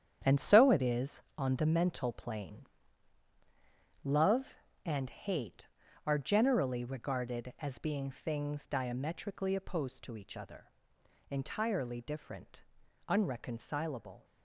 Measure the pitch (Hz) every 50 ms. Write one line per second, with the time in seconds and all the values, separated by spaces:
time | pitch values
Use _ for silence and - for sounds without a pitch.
0 | _ _ _ _ - 139 139 139 - - - 220 269 277 214 131 127 123 120 120
1 | 131 143 - - _ _ _ - 139 131 131 127 151 156 160 170 175 180 - -
2 | - 120 117 - - 123 110 107 101 80 104 113 - _ _ _ _ _ _ _
3 | _ _ _ _ _ _ _ _ - _ _ _ _ _ _ _ _ _ _ -
4 | - 139 143 147 156 185 226 262 262 - - - _ _ _ _ _ 170 151 139
5 | 135 127 - - - - 190 147 117 90 - - - _ _ _ _ - - -
6 | _ 151 151 147 135 - 202 208 240 269 262 202 139 127 127 123 123 123 135 127
7 | - 143 135 127 123 120 123 120 117 127 - - - 143 127 - - 156 147 139
8 | 135 139 131 - - 160 151 147 147 147 147 147 - _ - 131 127 123 123 127
9 | 135 156 175 - - 208 - - 196 190 190 190 - - - 165 139 127 - -
10 | - - 117 107 95 - - 104 101 - 80 - - _ _ _ _ _ _ _
11 | _ - _ _ _ - 139 139 135 - - - 220 233 214 160 127 120 120 120
12 | - - 147 151 - - 104 - - - - - - - - - - - _ _
13 | - - 175 214 202 147 123 113 - - 117 113 - - 151 147 165 160 139 117
14 | - 98 95 110 - _ _ _